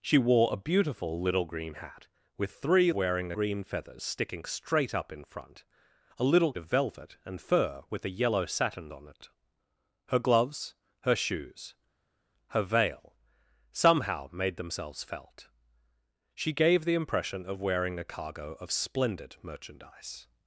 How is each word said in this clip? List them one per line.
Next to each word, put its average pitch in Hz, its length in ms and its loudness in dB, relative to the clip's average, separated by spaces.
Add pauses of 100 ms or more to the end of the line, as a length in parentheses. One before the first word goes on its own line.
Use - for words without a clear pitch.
She - 160 4
wore 120 340 6
a 104 60 -2
beautiful 123 640 0
little 90 240 2
green 82 300 -6
hat - 320 -14 (300)
with 101 140 -2
three 180 420 4
wearing 90 380 2
green 101 300 0
feathers 78 420 -8
sticking - 400 -6
straight - 480 -2
up - 180 -2
in 73 140 -12
front, - 400 -14 (540)
a 123 60 2
little 156 320 6
of 82 120 -8
velvet 123 560 -2
and 95 160 -8
fur 85 500 0
with 104 140 -6
a 98 60 -2
yellow 101 360 0
satin 85 460 -4
on 73 180 -12
it. - 200 -20 (800)
Her 127 120 2
gloves, 123 540 2 (280)
her 123 140 2
shoes, - 600 -6 (720)
her 107 160 0
veil, 98 520 0 (580)
somehow 98 580 4
made 92 240 0
themselves 85 480 -8
felt. - 440 -12 (840)
She 156 200 -4
gave 160 320 4
the 170 80 2
impression 98 520 -2
of 98 160 -4
wearing 90 380 0
a 85 60 -6
cargo 78 560 -8
of 90 100 -8
splendid 101 680 -2
merchandise. - 840 -14 (180)